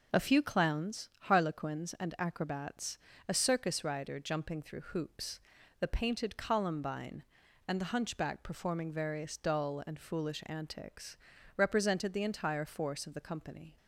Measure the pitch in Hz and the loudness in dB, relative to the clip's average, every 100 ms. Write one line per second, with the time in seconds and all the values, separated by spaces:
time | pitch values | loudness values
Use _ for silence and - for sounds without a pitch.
0 | _ 190 - 277 294 196 165 151 180 - | _ 2 8 6 6 4 4 4 -2 -6
1 | - - - 190 156 - 156 151 170 - | -12 -16 6 6 6 0 -4 -4 -6 -4
2 | 180 - 175 - 156 143 143 - - - | -4 -2 -4 -2 -4 -4 -6 -6 -8 -8
3 | - - - 190 - 254 185 - 156 139 | -16 -12 -2 2 4 4 2 -2 -2 -2
4 | 139 139 - 156 156 160 - - - 185 | -4 -6 -2 -2 -2 -6 -6 -10 -6 -6
5 | - - - - - - - _ 175 - | -6 -8 -10 -10 -16 -20 -20 _ 0 2
6 | 233 233 214 - - 226 185 156 139 131 | 2 0 -2 -4 0 2 2 0 -2 -4
7 | 123 151 - _ - _ - 185 180 240 | -6 -10 -14 _ -20 _ -2 -2 2 0
8 | 220 - 151 139 - 165 180 165 160 156 | 0 -2 -2 -2 -8 -4 -2 0 -2 -2
9 | 156 151 151 - 165 151 143 143 - 156 | -2 -2 -6 -2 2 2 2 -2 -6 -8
10 | - 165 151 156 - 156 156 - - - | -4 -2 -2 -4 -6 -6 -6 -8 -10 -12
11 | - - - - - - 196 214 202 185 | -14 -16 -20 -20 -10 2 4 6 4 2
12 | 202 196 208 208 160 151 151 - 151 143 | 0 0 -2 0 -2 0 -4 -2 -2 -2
13 | - 147 - 160 - 127 160 - | -6 -10 -6 -8 -8 -14 -16 -20